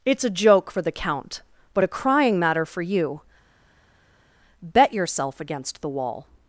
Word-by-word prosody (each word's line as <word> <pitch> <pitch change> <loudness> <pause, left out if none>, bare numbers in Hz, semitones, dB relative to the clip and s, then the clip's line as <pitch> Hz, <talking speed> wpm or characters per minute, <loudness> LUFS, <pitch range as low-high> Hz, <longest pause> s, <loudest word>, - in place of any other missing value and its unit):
It's 270 +1 +1
a 245 - 0
joke 200 0 +5
for 185 - -4
the 165 -2 -4
Count, - - -6 0.3
but 195 - +2
a 190 - +4
crying 265 -4 +2
matter 160 -1 +1
for 175 +3 -7
you... 165 -5 -2 1.4
Bet 245 - +5
yourself 160 -8 -3
against 145 -4 -8
the 155 - -7
wall." 135 -4 -7
175 Hz, 155 wpm, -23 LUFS, 160-215 Hz, 1.4 s, joke